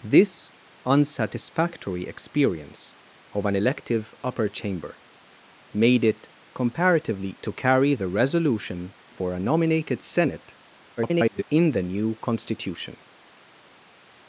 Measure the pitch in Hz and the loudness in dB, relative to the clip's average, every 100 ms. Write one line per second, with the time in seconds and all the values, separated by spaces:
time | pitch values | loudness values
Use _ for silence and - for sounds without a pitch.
0 | 107 143 202 - - - - - 127 143 | 6 6 6 -2 -12 -16 -20 -8 2 4
1 | 143 - 110 113 - - 170 - - 90 | 4 0 -4 -4 -6 -2 -2 -4 -6 -6
2 | 90 - - 147 127 82 71 - - - | -6 -10 -6 0 0 0 -10 -16 -16 -18
3 | - - - 104 101 139 131 143 - 113 | -20 -20 -8 -4 0 2 0 -2 -4 -4
4 | 107 - 127 123 104 - 104 92 78 - | -4 -8 -8 -2 -4 -4 -6 -6 -8 -16
5 | - - - - - - - 104 117 123 | -20 -20 -20 -20 -20 -20 -8 2 4 6
6 | 110 104 - - - - 120 120 185 165 | 4 0 -10 -20 -16 -4 -4 2 2 2
7 | - 98 98 - - - 127 131 143 127 | 0 -4 -6 -6 -8 -2 2 4 4 2
8 | 95 95 135 170 160 107 - 90 90 - | 0 0 2 2 2 0 -4 -8 -8 -14
9 | - - 92 90 101 160 165 160 160 123 | -20 -6 -4 -2 0 2 2 0 -2 -6
10 | - - 160 82 - - - - - - | -2 0 0 -2 -14 -20 -20 -20 -14 -6
11 | 117 170 117 - - 151 170 110 90 98 | -2 2 2 0 0 2 4 2 -2 -2
12 | 110 110 - 113 - 110 98 85 - - | -2 -2 -2 -4 -4 -6 -6 -8 -12 -16
13 | - - - - - - - - - - | -20 -20 -20 -20 -20 -20 -20 -20 -20 -20
14 | - - | -20 -20